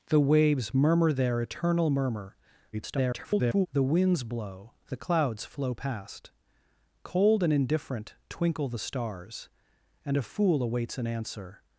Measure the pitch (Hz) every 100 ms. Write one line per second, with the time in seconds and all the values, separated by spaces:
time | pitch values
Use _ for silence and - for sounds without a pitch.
0 | _ 151 139 151 151 143 113 131 147 170
1 | 160 131 123 120 117 - 170 170 165 139
2 | 131 110 98 _ _ _ _ 107 - 135
3 | 127 123 - 208 123 196 185 139 131 170
4 | 185 170 113 117 101 95 104 _ _ -
5 | - 170 139 110 - - 131 120 139 110
6 | 95 - - _ _ _ _ _ _ _
7 | - 180 208 220 175 147 131 151 - 127
8 | 113 - _ - 170 156 139 117 - 127
9 | 117 92 95 - - _ _ _ _ _
10 | 143 139 - - 202 151 120 120 120 -
11 | 117 117 113 107 92 98 _